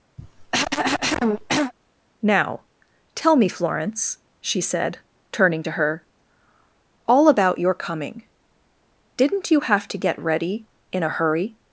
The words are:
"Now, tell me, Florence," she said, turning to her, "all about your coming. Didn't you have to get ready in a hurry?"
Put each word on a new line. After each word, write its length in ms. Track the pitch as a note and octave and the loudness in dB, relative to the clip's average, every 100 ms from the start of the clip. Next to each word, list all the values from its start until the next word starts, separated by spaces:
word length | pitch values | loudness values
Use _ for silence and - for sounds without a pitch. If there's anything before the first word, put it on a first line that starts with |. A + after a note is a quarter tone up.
| _ - - - - A#3+ C#4+ C#4 - - - - A#3 G#3 - C#4 C4+ _ _ _ _ _ | _ -20 -20 -20 -6 -4 -4 -4 -2 -2 -2 0 0 -2 -2 -2 -2 _ _ _ _ _
"Now, 400 | G#3+ G3 - - _ _ _ _ _ | 0 2 0 -6 _ _ _ _ _
tell 220 | - D#4+ D4+ | 0 4 4
me, 100 | F#3+ | 4
Florence," 680 | - E3+ D#3 E3+ A3 - - _ _ | 0 -4 -2 -6 -6 -8 -10 _ _
she 220 | - F#3+ | -6 -4
said, 380 | - E3+ E3 F3 _ _ _ | -2 -2 -4 -6 _ _ _
turning 300 | - F#3 D#3+ | 2 2 2
to 100 | D#3+ | -4
her, 340 | E3 D3+ D#3+ _ _ _ _ _ _ _ _ _ _ - | -2 -2 -2 _ _ _ _ _ _ _ _ _ _ 2
"all 200 | B3+ D#4 | 6 6
about 300 | A3 F#3 - | 6 2 2
your 160 | F3 | 0
coming. 480 | F3+ - D#3+ C#3+ - _ _ _ _ _ _ _ _ _ - | -2 -6 -8 -8 -12 _ _ _ _ _ _ _ _ _ 0
Didn't 320 | C#4+ G4 - | 0 0 2
you 120 | D4+ | 0
have 260 | C4 G3+ - | 2 0 0
to 100 | F3 | -4
get 220 | F#3 - | -2 -2
ready 480 | E3 D#3+ E3+ A3 - _ _ | -2 -2 -2 -6 -10 _ _
in 100 | F#3 | -4
a 80 | D#3+ | -2
hurry?" 480 | - D#3+ D#3+ G#3+ _ _ | 0 0 0 -4 _ _